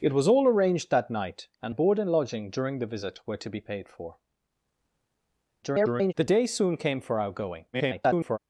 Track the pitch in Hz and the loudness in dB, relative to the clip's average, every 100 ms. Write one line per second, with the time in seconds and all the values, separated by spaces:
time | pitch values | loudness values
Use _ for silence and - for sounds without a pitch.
0 | 151 139 143 262 269 214 190 175 - 131 | 2 2 4 6 6 4 4 2 2 0
1 | - 113 92 - - _ 113 117 175 208 | 2 -4 -4 -8 -20 _ -8 0 2 2
2 | 196 165 127 113 101 135 131 135 113 113 | 2 0 0 -6 -6 -4 -4 -4 -6 -6
3 | 98 - - 104 113 104 - 101 90 - | -8 -8 -8 -8 -6 -10 -8 -10 -10 -14
4 | 85 - _ _ _ _ _ _ _ _ | -14 -14 _ _ _ _ _ _ _ _
5 | _ _ _ _ _ _ - 143 220 233 | _ _ _ _ _ _ -2 0 2 2
6 | 196 170 160 202 247 - 185 165 156 135 | 0 0 2 2 2 0 0 0 -2 -4
7 | - 110 104 95 101 82 - 123 135 117 | -2 -2 -2 -4 -6 -8 -8 -2 -2 0
8 | - 175 160 110 | 0 0 -2 -4